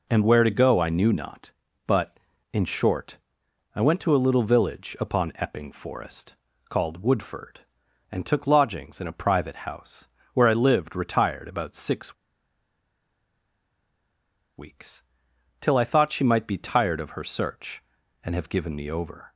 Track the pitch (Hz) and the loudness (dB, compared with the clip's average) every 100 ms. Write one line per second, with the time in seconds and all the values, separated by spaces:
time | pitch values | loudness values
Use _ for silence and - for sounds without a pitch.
0 | _ 113 104 117 113 98 131 101 82 82 | _ 2 6 6 4 4 4 4 2 2
1 | 107 90 80 - - _ _ _ - 98 | 2 0 -4 -14 -20 _ _ _ 0 0
2 | 85 _ _ _ _ 107 92 - 113 73 | 0 _ _ _ _ -2 -2 0 0 0
3 | - - _ _ _ _ _ 101 123 175 | -8 -20 _ _ _ _ _ 0 0 0
4 | - 143 127 127 107 120 90 - - - | 2 2 4 2 4 2 2 -4 -16 -8
5 | 131 98 85 - 82 78 73 - - 62 | -2 -2 -2 -6 -8 -8 -14 -12 -12 -12
6 | - - - _ _ _ _ 98 82 82 | -14 -16 -20 _ _ _ _ -2 -2 -2
7 | 107 127 - - - - _ _ _ _ | -2 -2 -2 -14 -16 -20 _ _ _ _
8 | _ 95 - 147 143 147 131 82 73 - | _ -8 -2 -2 4 4 4 -4 -12 -10
9 | 85 - - 92 80 - - 78 - - | -10 -4 0 0 0 -10 -12 -12 -16 -20
10 | - _ _ - 120 110 131 113 82 92 | -20 _ _ 2 4 4 4 2 0 -6
11 | 87 - 98 71 76 92 78 - - - | -2 0 0 -2 -8 -8 -8 -8 -6 -6
12 | - - _ _ _ _ _ _ _ _ | -6 -20 _ _ _ _ _ _ _ _
13 | _ _ _ _ _ _ _ _ _ _ | _ _ _ _ _ _ _ _ _ _
14 | _ _ _ _ _ - 71 _ - - | _ _ _ _ _ -18 -18 _ -20 -20
15 | _ _ _ _ _ _ - 131 117 156 | _ _ _ _ _ _ 0 2 4 2
16 | 151 - 131 113 - 98 - 123 104 80 | 2 0 2 2 0 -6 0 2 2 -2
17 | 76 - 78 - 85 - - - _ _ | -6 -10 -8 -4 -6 -6 -16 -18 _ _
18 | _ _ - 87 - 95 82 73 73 80 | _ _ -6 -6 -2 -4 -4 -8 -6 -6
19 | 85 - - | -6 -12 -20